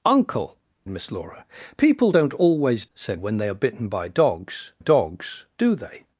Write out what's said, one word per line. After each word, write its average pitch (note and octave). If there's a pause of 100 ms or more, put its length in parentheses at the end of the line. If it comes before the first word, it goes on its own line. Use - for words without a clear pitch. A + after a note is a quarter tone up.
"Uncle," A#3 (300)
Miss F#2
Laura, - (320)
"people C#4
don't D#3
always D3
said F#2
when G2+
they G#2
are G2
bitten A2+
by F#2
dogs F2+
dogs, F#2 (120)
do A#3
they?" - (140)